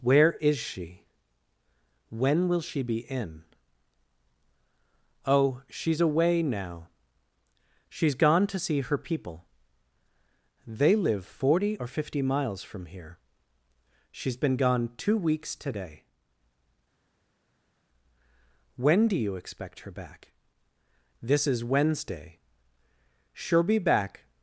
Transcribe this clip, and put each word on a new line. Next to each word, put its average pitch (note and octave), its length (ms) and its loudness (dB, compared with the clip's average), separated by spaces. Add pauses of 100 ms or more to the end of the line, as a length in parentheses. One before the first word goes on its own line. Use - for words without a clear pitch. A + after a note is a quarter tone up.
"Where D3 320 6
is D3 240 0
she? F2+ 480 -10 (1040)
When C#3 380 0
will F3 140 0
she D3 200 -6
be A#2 300 -4
in?" F2 340 -6 (1800)
"Oh, C3+ 440 2
she's D#3+ 320 -2
away E3+ 400 2
now. F#2+ 480 -4 (1000)
She's D3 280 -2
gone E3 320 4
to G3 120 -6
see D3 220 -2
her C3+ 180 -2
people. F#2 480 -8 (1200)
They C#3 300 4
live A2+ 300 0
forty F#3 520 0
or A#2+ 100 -8
fifty D3 340 -4
miles C3+ 420 -2
from F#2 240 -10
here. E2+ 320 -14 (920)
She's B2+ 240 -6
been C3 220 0
gone B2 400 2
two G#3+ 180 2
weeks D#3+ 400 -2
today." F#2+ 480 -8 (2750)
"When E3 320 4
do G3+ 100 2
you G2+ 200 0
expect - 440 -12
her F#2+ 120 -12
back?" E2+ 400 -14 (920)
"This C#3+ 240 2
is A#2+ 160 0
Wednesday. A#2+ 800 -2 (920)
She'll - 300 2
be G#3+ 160 2
back A#2+ 500 0 (140)